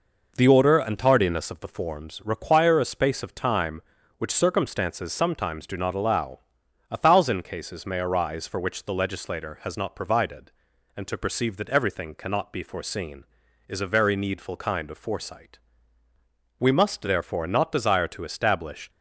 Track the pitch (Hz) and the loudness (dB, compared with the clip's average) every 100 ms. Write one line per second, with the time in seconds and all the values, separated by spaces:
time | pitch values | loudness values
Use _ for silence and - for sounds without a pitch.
0 | _ _ _ - 127 131 139 156 117 107 | _ _ _ 4 8 8 8 4 2 0
1 | 131 127 92 82 - - - - 85 76 | 4 4 4 0 -4 -10 -10 -6 -6 -6
2 | 78 - 107 110 - 156 170 160 123 - | -12 -12 -6 -6 4 4 6 4 2 0
3 | 139 127 - - 127 104 80 80 _ _ | 0 0 -8 -4 0 0 0 -6 _ _
4 | _ _ 113 - 175 190 143 - 90 - | _ _ -4 2 2 2 0 -2 -4 -4
5 | 87 - 175 165 90 80 - 87 92 95 | -8 -2 -2 0 -4 -6 -8 -4 -2 0
6 | 110 95 69 64 _ _ _ _ _ 117 | 0 0 -2 -12 _ _ _ _ _ 2
7 | 160 185 131 95 - 90 - 85 98 92 | 6 6 6 -2 -4 -10 -10 -12 -6 -2
8 | 90 90 80 80 - 95 90 - - 92 | 0 0 0 -4 -6 -4 -4 -6 -6 -2
9 | 95 95 - 85 78 - 95 90 98 - | -2 -4 -8 -8 -8 -10 -10 -6 -8 -8
10 | 92 117 92 - - _ _ _ _ - | 0 0 0 -6 -20 _ _ _ _ -12
11 | 98 104 95 - 95 95 101 139 113 - | -8 -4 -4 -2 -4 -4 -2 0 0 -4
12 | 80 - 95 101 - 95 - 90 - 110 | -12 -10 -4 -4 -4 -10 -8 -10 -6 -8
13 | 82 69 - _ _ _ _ 92 95 107 | -8 -12 -20 _ _ _ _ -6 0 2
14 | 104 98 98 95 - 90 - 92 78 76 | 4 2 -2 -4 -8 -6 -4 -4 -6 -10
15 | - 98 - - - - _ _ _ _ | -6 -6 -8 -14 -20 -20 _ _ _ _
16 | _ _ _ _ _ _ 131 139 214 - | _ _ _ _ _ _ 2 4 2 0
17 | 98 90 - 90 82 110 156 143 107 92 | -2 -2 0 -4 0 0 0 0 2 2
18 | 85 - 82 - 113 92 80 - - _ | 0 -6 -12 -2 0 0 -2 -12 -18 _